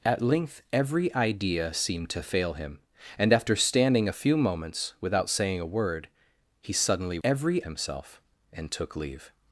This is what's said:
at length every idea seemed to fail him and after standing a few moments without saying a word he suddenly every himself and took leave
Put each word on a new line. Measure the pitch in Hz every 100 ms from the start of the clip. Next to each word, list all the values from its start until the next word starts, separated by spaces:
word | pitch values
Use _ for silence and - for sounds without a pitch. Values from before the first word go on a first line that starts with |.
at | 117 120
length | 120 156 156 - _
every | 131 139 165 175
idea | 131 110 104 98 85 82
seemed | 82 - 85 85
to | 87
fail | - 95 87
him | 76 76 71 _ _ - -
and | 107
after | 117 -
standing | 107 - 127 131 120 104
a |
few | - 139
moments | 156 117 87 80 - - _
without | 90 98 -
saying | - 98 92
a |
word | 82 107 101 82 - _ _ _ _ _
he | -
suddenly | 98 - 92 92 85
every | 127 139 156 175
himself | 85 76 - 69 - - _ _ _
and | - 78
took | - 80 78
leave | 73 67 - _ _